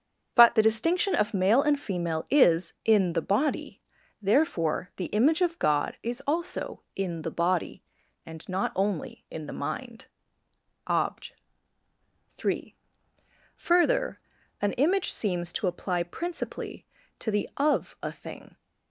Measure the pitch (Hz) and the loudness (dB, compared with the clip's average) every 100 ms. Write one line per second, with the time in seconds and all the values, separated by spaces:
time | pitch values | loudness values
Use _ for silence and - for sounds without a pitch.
0 | _ _ _ - 233 - 214 220 320 359 | _ _ _ 6 6 8 2 2 0 0
1 | - 370 208 185 185 240 294 285 - 180 | 0 0 0 0 2 2 2 -2 -2 -2
2 | 170 160 - 294 202 165 - - - 214 | -2 -4 0 4 6 4 -2 -4 2 2
3 | 185 165 - 214 302 202 - - _ _ | 2 0 0 0 2 -2 -8 -16 _ _
4 | _ _ 196 247 320 - 165 - 180 - | _ _ 2 2 2 0 0 -2 -6 -6
5 | 185 208 269 320 349 - 156 147 - - | -2 2 2 2 -2 0 0 0 -2 -4
6 | 226 240 - 339 330 - - - _ - | -6 -4 -2 -2 -2 -4 -4 -8 _ -6
7 | 190 165 160 - 170 180 - - _ _ | -4 -2 -4 -2 0 0 -2 -14 _ _
8 | _ _ - 160 - 185 - - 202 175 | _ _ -12 -10 -6 -4 -2 0 0 -2
9 | - - _ 160 147 139 143 139 - - | -6 -12 _ -8 -6 -4 -4 -6 -10 -16
10 | - _ _ _ _ _ _ _ - 170 | -20 _ _ _ _ _ _ _ -4 -2
11 | - - - _ _ _ _ _ _ _ | -2 -6 -18 _ _ _ _ _ _ _
12 | _ _ _ - 208 180 - _ _ _ | _ _ _ -4 -2 -2 -8 _ _ _
13 | _ _ _ _ _ _ - 349 277 151 | _ _ _ _ _ _ 0 2 4 0
14 | - 202 _ _ _ _ 202 - 311 381 | -2 -10 _ _ _ _ -2 2 2 2
15 | - - 202 175 170 - 190 - - 175 | -2 -2 -2 -2 -2 -2 -2 -4 -4 -2
16 | 175 - 349 - - - - - _ _ | -2 -4 -6 -4 -6 -4 -8 -10 _ _
17 | _ _ - 202 - - 294 220 170 - | _ _ -2 -2 -4 -2 0 0 -4 -8
18 | 156 - - - - - _ _ _ | -8 -8 -12 -12 -16 -20 _ _ _